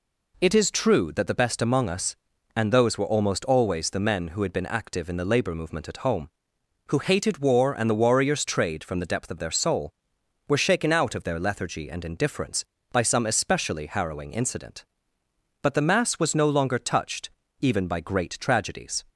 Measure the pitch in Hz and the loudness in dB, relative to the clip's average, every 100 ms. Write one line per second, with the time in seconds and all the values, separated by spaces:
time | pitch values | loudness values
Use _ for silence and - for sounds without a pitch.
0 | _ _ _ _ 180 214 196 - 220 180 | _ _ _ _ 6 6 6 2 4 6
1 | 82 76 101 107 120 - 117 127 113 87 | 4 0 0 2 0 2 2 4 2 -2
2 | - - _ _ _ - 107 127 117 - | -6 -8 _ _ _ 0 4 6 4 2
3 | 101 110 101 92 - 131 110 82 82 98 | 0 2 2 0 2 2 2 0 -2 -2
4 | 104 101 85 90 95 92 92 113 - 92 | 0 -2 -4 -4 -2 -2 -4 -6 -4 -8
5 | 80 90 90 120 104 82 80 80 - - | -4 -4 0 0 0 -6 -8 -10 -10 -6
6 | 131 98 73 _ _ _ _ _ - 147 | -4 -4 -6 _ _ _ _ _ -4 -4
7 | - 190 220 160 139 123 131 127 113 107 | 2 0 0 -2 2 2 2 0 0 2
8 | 117 127 139 147 - - 95 78 - 90 | 4 4 2 -2 -4 -2 -2 -4 -6 -6
9 | 87 98 - 82 82 - 170 123 73 _ | -2 -4 -4 -8 -4 -2 -2 -2 -4 _
10 | _ _ _ _ - 143 - 180 156 165 | _ _ _ _ -2 0 2 2 2 2
11 | 131 98 90 85 95 101 90 - 71 85 | 0 -4 -4 -2 -2 -4 -8 -8 -8 -8
12 | 82 82 147 - 80 - - _ _ 120 | -8 -4 -4 -4 -6 -6 -8 _ _ 0
13 | 113 123 110 - - 180 - 80 73 107 | 2 0 0 -2 0 -2 -2 -6 -6 -4
14 | 85 73 73 107 123 - 58 - _ _ | -4 -6 -8 -4 -4 -6 -12 -18 _ _
15 | _ _ _ _ _ _ 143 151 151 208 | _ _ _ _ _ _ 0 2 2 2
16 | 240 - 160 151 151 143 131 123 - 120 | 0 -2 0 2 2 2 0 -2 0 -2
17 | - - - _ _ _ 135 104 90 85 | -2 -10 -12 _ _ _ 0 2 0 -4
18 | 82 95 87 - - 117 - - 60 - | -2 -2 -2 -6 0 0 0 -12 -10 -10
19 | - | -10